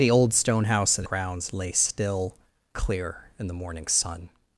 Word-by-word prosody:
The 130 - +6
old 120 -1 +5
stone 115 -2 +4
house 105 -2 +3
and 100 - -7
grounds 90 -2 -5
lay 90 -2 -6
still 95 -2 +1 0.4
clear 90 -3 -6
in - - -7
the 90 - -8
morning 85 -3 -11
sun. 85 +1 +1
95 Hz, 170 wpm, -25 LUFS, 90-105 Hz, 0.4 s, The